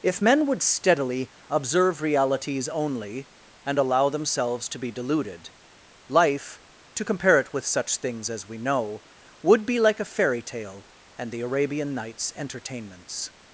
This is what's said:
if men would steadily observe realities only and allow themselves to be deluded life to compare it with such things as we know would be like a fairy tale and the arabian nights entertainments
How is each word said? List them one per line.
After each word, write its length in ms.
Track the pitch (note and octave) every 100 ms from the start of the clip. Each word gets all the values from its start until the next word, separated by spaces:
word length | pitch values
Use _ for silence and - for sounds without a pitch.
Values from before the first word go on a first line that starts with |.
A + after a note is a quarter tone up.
if 220 | F#3 -
men 260 | G#3 C#4+ C#4+
would 160 | A3
steadily 680 | - - F#3+ D#3+ B2+ B2+ C3 - -
observe 540 | D3 B2+ D#3+ F#3 D3
realities 680 | D#3 C#3+ C3+ C3+ - C3+ C3
only 600 | D#3 D3+ B2+ G#2 B2 - - - -
and 140 | C#3 C#3+
allow 300 | C3 B2+ C#3+
themselves 600 | D3 D3+ - A#2+ A#2+ -
to 100 | C3
be 120 | B2
deluded 600 | A#2 B2 D3+ A2 F2 - - - - - - -
life 540 | C#3+ E3 C#3 - - - - -
to 100 | -
compare 360 | A3 F#3 F#3+ D3+
it 140 | B2+
with 120 | C#3
such 320 | - C3+ - -
things 320 | C3 A2+ A2
as 180 | A2+ G2
we 100 | A2+
know 460 | B2 C#3 G#2+ G#2+ - - - -
would 240 | D#3+ A3+
be 140 | G#3+ A#3+
like 200 | A3 G#3+
a 60 |
fairy 380 | G3+ - E3+ A#2+
tale 440 | - A#2+ G#2 G2 - - - -
and 140 | A#2+
the 100 | A#2
arabian 540 | B2 C3+ C#3+ C#3+ C#3+
nights 380 | C3 A2+ A2+ -
entertainments 960 | - C3 A#2+ - B2+ G#2 F#2 - - - - -